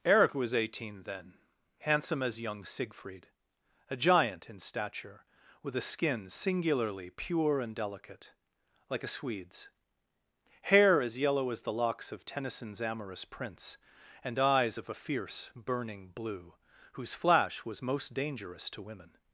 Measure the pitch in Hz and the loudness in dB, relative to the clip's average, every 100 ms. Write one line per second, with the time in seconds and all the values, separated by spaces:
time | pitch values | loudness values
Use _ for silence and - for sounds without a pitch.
0 | 170 214 160 139 120 120 110 - 110 101 | 6 8 8 4 2 2 0 -4 -8 -8
1 | 92 95 90 - _ _ _ _ 151 151 | -8 -10 -12 -20 _ _ _ _ 0 2
2 | - 147 127 110 113 104 95 - 117 - | 2 0 0 -2 -6 -6 -8 -6 -6 -6
3 | 101 95 - _ _ _ _ _ _ 131 | -12 -12 -18 _ _ _ _ _ _ 0
4 | 147 175 120 87 - 101 - 117 104 - | 6 6 6 -2 -12 -10 -6 -4 -4 -6
5 | 107 80 _ _ - - 143 123 - - | -12 -18 _ _ -20 -10 -4 -2 0 0
6 | 160 117 95 - 196 185 165 135 110 98 | 0 0 -4 -2 0 2 2 2 2 -2
7 | 90 - - 170 156 143 117 107 104 98 | -10 -10 -2 2 4 2 0 -2 -4 -6
8 | - 95 - _ _ _ _ _ _ 127 | -14 -18 -18 _ _ _ _ _ _ -4
9 | - - 139 104 90 - - _ _ _ | -4 -4 -4 -4 -8 -12 -14 _ _ _
10 | _ _ _ _ _ _ - 202 202 165 | _ _ _ _ _ _ 6 8 8 6
11 | 120 120 143 139 131 117 - 110 117 117 | 4 2 2 2 0 -2 -2 0 0 0
12 | - 104 - - 135 - 113 101 113 113 | -8 -10 -6 -6 -4 -4 -6 -4 -4 -4
13 | 98 92 - - 120 87 - - _ - | -8 -10 -10 -8 -10 -6 -8 -8 _ -20
14 | - - 131 120 135 135 120 110 - 104 | -20 -10 -6 2 4 4 4 -2 -8 -10
15 | - 135 95 - - 123 113 123 117 101 | -4 -4 -2 -6 -6 -10 -4 -2 -4 -8
16 | 92 101 113 98 87 - _ - - - | -12 -6 -6 -6 -10 -20 _ -20 -16 -8
17 | 120 - 170 165 95 - 117 104 127 139 | -6 0 6 6 4 -4 -8 -6 -2 -2
18 | - 123 147 127 95 87 - - 101 104 | -2 -4 -4 -6 -10 -10 -10 -10 -12 -14
19 | 82 _ _ | -16 _ _